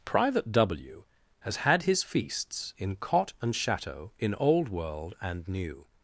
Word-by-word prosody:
Private 245 - +2
W. 85 - +1 0.4
has - - -4
had 175 0 +5
his 190 +1 +4
feasts - - -3
in 95 0 -4
cot 95 - +1
and 120 0 0
chateau - - -2
in 105 -2 0
Old 155 +7 +4
World 80 -3 -6
and 90 -3 -6
New. 95 -5 -6
100 Hz, 150 wpm, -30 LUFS, -, 0.4 s, had